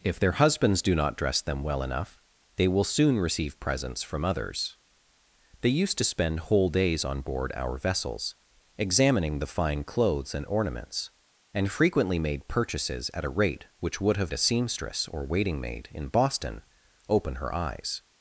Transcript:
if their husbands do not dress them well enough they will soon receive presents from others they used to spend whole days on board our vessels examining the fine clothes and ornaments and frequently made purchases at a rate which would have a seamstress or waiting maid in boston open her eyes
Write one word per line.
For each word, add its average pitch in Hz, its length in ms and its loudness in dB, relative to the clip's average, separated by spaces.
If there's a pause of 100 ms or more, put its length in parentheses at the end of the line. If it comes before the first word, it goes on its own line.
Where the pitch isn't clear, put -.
if 92 160 -2
their 92 140 4
husbands 123 480 4
do 92 140 4
not 73 200 2
dress 69 260 0
them 69 200 -4
well 69 220 -2
enough 65 360 -6 (360)
they 92 120 4
will 95 160 4
soon 139 360 4
receive 80 400 -2
presents 65 420 -4
from 76 240 -4
others 60 520 -2 (840)
they 131 200 2
used 196 180 0
to - 40 2
spend 80 380 0
whole 95 280 4
days 82 360 2
on 69 160 -2
board 65 340 -4
our 64 220 -4
vessels - 560 -2 (460)
examining 101 580 4
the 71 100 -2
fine 76 360 -2
clothes 80 500 0
and 73 140 -4
ornaments 92 640 -4 (420)
and 98 160 0
frequently 120 480 2
made 73 300 -2
purchases - 680 -4
at 80 120 -6
a 71 40 -2
rate 85 360 0 (140)
which - 220 -4
would 98 160 2
have 87 160 -2
a 69 60 -4
seamstress - 680 -2
or 71 180 -6
waiting 85 340 0
maid 58 320 -8
in 76 160 -8
boston 69 540 0 (460)
open 98 280 0
her 69 160 -6
eyes - 500 -6 (180)